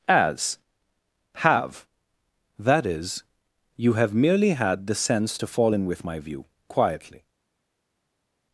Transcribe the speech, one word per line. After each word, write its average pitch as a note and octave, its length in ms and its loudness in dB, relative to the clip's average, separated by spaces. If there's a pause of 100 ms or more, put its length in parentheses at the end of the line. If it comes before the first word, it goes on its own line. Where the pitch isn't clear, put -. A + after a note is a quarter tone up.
As, F#2 500 2 (760)
have, C3 500 0 (720)
that C3 280 2
is, F2 380 -6 (540)
you A#2 160 2
have A2 200 0
merely F3+ 360 2
had G2 380 -2
the G#2+ 80 -2
sense A2 440 -2
to A2 100 -6
fall A2+ 280 2
in G2 140 0
with F2+ 180 -6
my E2 160 -8
view D2 260 -12 (220)
quietly. E2 580 -4 (1300)